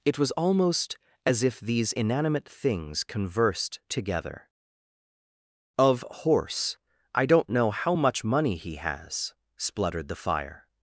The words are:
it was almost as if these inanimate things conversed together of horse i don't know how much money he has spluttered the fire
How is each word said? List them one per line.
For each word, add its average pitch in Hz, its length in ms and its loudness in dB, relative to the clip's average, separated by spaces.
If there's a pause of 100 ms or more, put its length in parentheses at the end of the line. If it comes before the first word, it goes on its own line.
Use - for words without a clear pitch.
it 143 140 2
was 143 140 2
almost 185 640 2 (280)
as 123 180 2
if 127 160 2
these 113 340 0
inanimate 139 560 0
things 80 560 -2
conversed 101 760 0 (100)
together 85 600 -6 (1300)
of 131 320 4
horse - 680 -2 (360)
i 131 120 2
don't 160 240 4
know 120 220 2
how 170 240 -2
much 143 300 2
money 120 320 0
he 80 200 -8
has 76 580 -8 (220)
spluttered 82 520 -4
the 85 80 -6
fire 76 520 -4 (180)